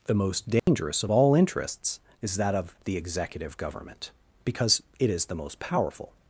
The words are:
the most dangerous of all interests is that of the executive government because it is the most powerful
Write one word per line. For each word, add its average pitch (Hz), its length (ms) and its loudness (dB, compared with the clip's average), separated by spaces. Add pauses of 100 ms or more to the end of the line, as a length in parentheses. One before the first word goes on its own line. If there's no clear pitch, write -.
the - 100 0
most 98 340 -2
dangerous 110 540 2
of 101 80 -2
all 139 260 6
interests - 640 0 (220)
is 98 160 -4
that 101 180 0
of 90 280 -4
the 95 120 -2
executive 80 600 -6
government - 540 -12 (320)
because 117 380 0 (180)
it 123 100 4
is 85 160 -2
the - 80 -8
most 76 240 -8
powerful - 540 -4 (180)